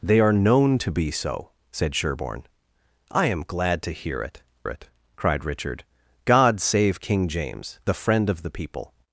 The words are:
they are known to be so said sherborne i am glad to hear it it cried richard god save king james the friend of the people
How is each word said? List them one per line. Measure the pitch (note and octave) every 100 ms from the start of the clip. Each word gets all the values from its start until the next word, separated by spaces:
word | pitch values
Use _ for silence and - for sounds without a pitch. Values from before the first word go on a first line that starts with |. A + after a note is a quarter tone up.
they | E2+ A2
are | G#2+
known | G#2+ G2+ C3 C#3 B2+
to | -
be | E2+ D#2
so | - D2+ - - _ _
said | - D#2+
sherborne | - D#2+ C2+ C2 G#1+ - _ _ _ _ _ _
i | - C#3
am | F2
glad | - F2 F2+ F2
to | -
hear | E2 D#2+ B1+
it | A#1+ - _ _ -
it | B1 - _ _ -
cried | F#2 D2
richard | D2+ C#2+ C#2+ B1 - _ _ _
god | - B2 B2+ G#2
save | - G#2 G#2 F2+
king | - G2+ F2+
james | E2 C#2 G#1 - -
the | -
friend | F#2 - A2 G#2
of | F2
the | E2
people | - D#2+ B1+ - _ _